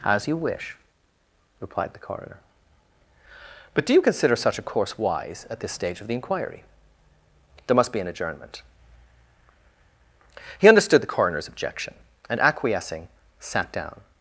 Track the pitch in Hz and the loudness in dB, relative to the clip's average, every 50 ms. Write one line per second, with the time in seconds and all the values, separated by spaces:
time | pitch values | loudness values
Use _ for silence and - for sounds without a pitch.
0 | - - 104 101 - 151 151 165 165 127 - - - - - _ _ _ _ _ | 2 2 2 2 0 -2 -4 -2 -2 -4 -6 -6 -10 -16 -16 _ _ _ _ _
1 | _ _ _ _ _ _ _ _ _ _ _ _ - - - - 90 - - - | _ _ _ _ _ _ _ _ _ _ _ _ -16 -8 -6 -6 -6 -6 -8 -16
2 | - - 98 - - - - - _ _ _ _ _ _ _ _ _ _ _ _ | -12 -12 -10 -10 -12 -16 -18 -20 _ _ _ _ _ _ _ _ _ _ _ _
3 | _ _ _ _ _ - - - - - - - - - _ 151 151 - 262 370 | _ _ _ _ _ -20 -20 -20 -20 -20 -20 -20 -20 -4 _ -2 0 4 4 4
4 | 359 240 180 - - 135 120 - - 117 - - 104 - - 113 101 - - - | 4 4 2 2 2 2 2 4 2 0 -2 -2 -10 -6 -2 -2 -2 -2 -4 -4
5 | 110 95 82 80 87 - 87 - - - 117 - - 104 - - 98 90 90 - | -2 -2 -2 -2 -6 -10 -12 -14 -12 -14 -10 -10 -8 -10 -6 -6 -6 -6 -6 -8
6 | 101 110 117 123 - - 190 175 120 - - - - _ _ _ _ _ _ _ | -6 -6 -6 -6 -4 -6 -4 -4 -4 -8 -10 -16 -20 _ _ _ _ _ _ _
7 | _ _ _ _ _ _ _ _ _ _ _ - _ - 123 123 120 - - 107 | _ _ _ _ _ _ _ _ _ _ _ -16 _ 2 4 4 4 2 -2 -6
8 | 92 90 82 - 87 82 76 71 64 - - - - - _ _ - - - - | -6 -6 -6 -4 -6 -6 -6 -10 -14 -18 -18 -20 -20 -20 _ _ -20 -20 -20 -20
9 | - _ _ _ _ _ _ _ _ _ _ _ _ _ _ _ _ _ _ _ | -20 _ _ _ _ _ _ _ _ _ _ _ _ _ _ _ _ _ _ _
10 | _ _ _ _ _ _ - - - - - - - 214 226 208 - - 160 135 | _ _ _ _ _ _ -20 -20 -18 -18 -4 8 8 10 10 10 8 6 4 4
11 | - - - - 101 90 82 73 - - - - - 65 - - - - - - | 4 2 0 0 0 2 0 -4 -8 -8 -10 -8 -8 -8 -6 -10 -12 -12 -14 -20
12 | - _ _ _ - - 117 117 - 151 151 - - 120 101 90 - - 82 80 | -20 _ _ _ -8 -8 -2 2 2 2 2 0 -2 -2 -2 -2 -4 -8 -10 -12
13 | 82 - _ _ _ _ _ _ - - - 107 87 - - 92 78 - - - | -12 -16 _ _ _ _ _ _ -14 -4 -4 -4 -4 -2 -6 -8 -8 -8 -14 -16
14 | - _ _ _ | -20 _ _ _